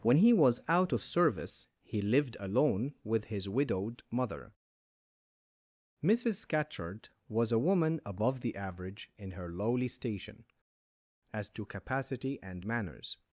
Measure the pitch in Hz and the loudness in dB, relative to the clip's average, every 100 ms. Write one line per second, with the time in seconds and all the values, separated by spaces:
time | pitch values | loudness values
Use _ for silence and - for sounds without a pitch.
0 | - 143 226 226 135 120 - 175 180 165 | 6 6 8 8 6 4 0 2 2 0
1 | - 175 170 92 82 - - _ - 107 | 0 2 2 2 -6 -8 -12 _ -6 -2
2 | 101 127 139 110 98 107 151 98 139 - | 2 2 2 -6 0 2 2 2 -2 -6
3 | 107 110 - 104 98 113 143 95 104 120 | -2 -2 0 -4 -2 0 0 0 -2 -8
4 | _ 120 120 76 57 _ _ _ _ _ | _ -2 -2 -4 -12 _ _ _ _ _
5 | _ _ _ _ _ _ _ _ _ _ | _ _ _ _ _ _ _ _ _ _
6 | 156 233 240 202 - 156 147 - 85 104 | 2 2 0 -4 -2 -2 -2 -6 -6 -8
7 | - _ _ 107 113 113 147 190 160 160 | -12 _ _ 0 2 2 4 2 2 0
8 | 101 92 113 131 120 - 98 87 92 101 | -4 0 0 0 -4 -4 -8 -6 -8 -8
9 | - - 98 92 87 85 107 123 123 - | -14 -10 -8 -6 -6 -2 0 0 -2 -4
10 | 123 101 - - - _ _ _ _ _ | -4 -4 -8 -14 -20 _ _ _ _ _
11 | _ _ _ 107 104 - 104 98 - 135 | _ _ _ -6 -6 -8 -8 -10 -4 -4
12 | 131 131 135 143 95 90 95 117 95 62 | -2 -4 -4 -6 -8 -8 -4 -2 -4 -8
13 | - - _ | -12 -14 _